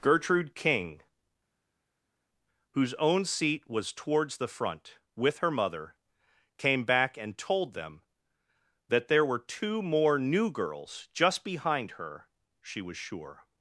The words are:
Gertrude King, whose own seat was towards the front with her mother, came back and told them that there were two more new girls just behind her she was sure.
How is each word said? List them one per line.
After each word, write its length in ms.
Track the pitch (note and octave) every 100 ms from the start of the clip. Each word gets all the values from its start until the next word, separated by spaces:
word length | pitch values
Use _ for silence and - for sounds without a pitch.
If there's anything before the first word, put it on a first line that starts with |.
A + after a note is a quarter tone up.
Gertrude 540 | C3+ D#3+ - F3 D#3
King, 480 | - D#3+ B2 F2 D2+ _ _ _ _ _ _ _ _ _ _ _ _ _ _ _ _ _
whose 240 | C#3+ B2+
own 320 | C3+ D#3 F#3 G3
seat 420 | - D#3 D3+ -
was 240 | A2 G2
towards 460 | - - D3+ D3+ -
the 100 | A#2+
front 480 | - G#2 D#2+ - - _ -
with 240 | C3 -
her 120 | E3+
mother, 460 | C3+ F#2+ D#2+ D#2 _ _ _ _ _ _ -
came 260 | C#3 C3+
back 320 | A#2+ B2+ C3 -
and 200 | G#2+ G2+
told 360 | - F#3+ D#3+
them 320 | F2+ D#2+ D2+ _ _ _ _ _ _ _ _ _
that 200 | A#2+ -
there 160 | D3+
were 140 | D3 A#2+
two 440 | - - G#3+ A3
more 340 | F#3 D#3 D#3 D3
new 320 | C3 F3+ A3
girls 600 | B2+ E2+ D2 D2 - -
just 300 | - E3+ F#3
behind 500 | G3+ E3+ E3 C#3+ A2
her 360 | - D#2+ D2+ - _ _ _
she 200 | - A2
was 160 | F2+ F2
sure. 500 | - F#2 D2 C#2+ _ _